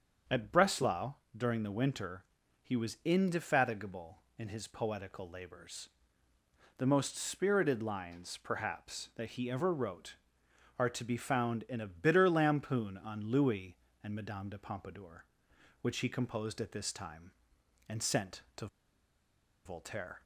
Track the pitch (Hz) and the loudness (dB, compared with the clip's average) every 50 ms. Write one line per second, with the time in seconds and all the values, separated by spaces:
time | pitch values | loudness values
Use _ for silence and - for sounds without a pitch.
0 | _ _ _ _ _ - 131 123 107 107 - 170 190 190 - - 139 113 90 87 | _ _ _ _ _ -2 -2 -2 -2 4 6 6 6 6 4 2 2 2 2 0
1 | 101 127 139 _ _ _ - 107 123 120 117 113 107 104 98 110 131 139 131 - | -2 -6 -6 _ _ _ -8 -2 0 0 2 0 -2 -2 0 2 2 2 2 -2
2 | 104 87 90 92 - _ _ _ _ _ _ _ _ - 127 117 113 110 - _ | -6 -8 -8 -12 -16 _ _ _ _ _ _ _ _ -2 0 0 0 -2 -6 _
3 | _ 160 175 185 190 185 165 170 - - 151 135 127 123 113 101 104 98 92 92 | _ 2 4 4 4 2 2 -2 0 4 4 6 6 4 0 -6 -8 -10 -10 -10
4 | 85 80 82 _ _ _ _ - 113 101 104 113 101 - - - 120 107 107 101 | -12 -14 -18 _ _ _ _ -10 -10 -8 -8 -8 -10 -10 -4 -2 -2 -2 0 -4
5 | 98 95 - - 95 85 87 92 90 87 87 87 87 - - - - - _ _ | -6 -10 -10 -12 -12 -10 -10 -12 -12 -12 -14 -18 -16 -14 -14 -14 -14 -16 _ _
6 | _ _ _ _ _ _ _ _ _ _ _ _ - - _ - 127 131 143 139 | _ _ _ _ _ _ _ _ _ _ _ _ -20 -20 _ 0 4 4 4 4
7 | 123 - - - - - - - 185 196 202 196 170 147 131 107 110 110 101 95 | 4 0 -6 -6 -6 -8 -2 0 2 4 4 4 4 4 2 2 0 -4 -4 -4
8 | 90 87 87 87 87 - - - _ - 117 - 113 101 82 - _ - - - | -6 -8 -12 -12 -12 -12 -14 -12 _ -4 -2 -2 -2 -4 -4 -6 _ -12 -12 -12
9 | - - _ - 113 110 - - 123 120 127 131 160 190 175 143 120 101 90 85 | -12 -12 _ -8 -8 -8 -6 -6 -4 -4 -2 0 0 0 2 0 -2 -2 -4 -8
10 | - - - _ _ _ _ _ _ _ _ _ _ - _ - 123 120 - - | -14 -18 -18 _ _ _ _ _ _ _ _ _ _ -12 _ 0 0 0 0 -4
11 | 120 110 123 117 - - 139 123 120 117 117 110 - - 127 113 107 98 90 85 | -4 -2 -4 -4 0 2 2 2 4 2 0 -2 -4 -4 -6 -6 -6 -8 -10 4
12 | 85 156 165 185 190 185 170 160 156 151 147 143 - - 139 123 110 98 95 95 | 4 6 8 8 8 8 8 8 6 6 6 4 2 2 0 0 0 0 -6 -8
13 | 80 107 107 107 104 107 120 139 143 131 107 98 92 92 - _ _ _ _ _ | -8 -8 -6 -6 -2 2 4 6 6 6 4 0 -4 -12 -16 _ _ _ _ _
14 | - 107 104 107 101 104 104 98 98 101 104 101 - - 107 95 - 98 85 101 | -8 -6 -6 -6 -6 -6 -6 -6 -6 -8 -8 -10 -8 -8 -8 -8 -8 -12 -12 -12
15 | 98 82 82 92 - _ _ _ _ _ _ _ - - _ _ - 120 - - | -16 -16 -18 -20 -20 _ _ _ _ _ _ _ -20 -20 _ _ -4 -2 -2 0
16 | - 123 - - 123 - - 110 107 110 107 - 113 - - 104 101 - - - | -2 -2 0 -2 -2 -2 -2 -2 -2 -2 -4 -4 -6 -6 -6 -6 -6 -6 -6 -6
17 | 98 80 78 82 85 92 _ _ _ _ _ _ _ _ _ _ _ - 107 110 | -10 -10 -10 -14 -18 -20 _ _ _ _ _ _ _ _ _ _ _ -8 -6 -2
18 | - - - 123 98 92 - - - _ _ - 113 104 _ _ _ _ _ _ | 0 2 2 2 0 0 -10 -16 -18 _ _ -10 -10 -10 _ _ _ _ _ _
19 | _ _ _ _ _ _ _ _ _ _ _ _ _ - 90 82 - - - 107 | _ _ _ _ _ _ _ _ _ _ _ _ _ -12 -12 -12 -10 -8 -6 -6
20 | 90 - - - _ | -6 -8 -12 -14 _